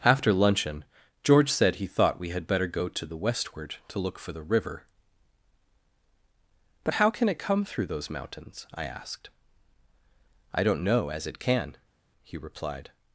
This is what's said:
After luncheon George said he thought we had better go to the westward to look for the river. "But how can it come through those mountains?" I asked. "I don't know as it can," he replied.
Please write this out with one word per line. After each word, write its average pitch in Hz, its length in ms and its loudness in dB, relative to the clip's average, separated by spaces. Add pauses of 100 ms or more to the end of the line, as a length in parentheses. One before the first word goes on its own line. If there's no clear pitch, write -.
After 127 300 6
luncheon 92 520 2 (380)
George 143 280 6
said 95 240 4
he 101 120 -4
thought 92 320 2
we 87 100 -6
had 87 180 -6
better 92 200 0
go 90 220 -4
to - 160 -8
the 80 100 -10
westward 80 600 -6 (140)
to - 100 -6
look 92 180 -4
for - 140 -12
the 80 100 -10
river. 95 440 -2 (2000)
"But - 120 -2
how 214 180 4
can 226 160 2
it 185 120 0
come 202 260 0
through 101 220 -4
those 78 220 -6
mountains?" 76 640 -10
I 80 120 -6
asked. - 440 -12 (1300)
"I 92 80 0
don't 90 220 2
know 101 240 2
as 78 180 -6
it - 120 -10
can," 92 380 -2 (460)
he - 120 -12
replied. 73 540 -8 (240)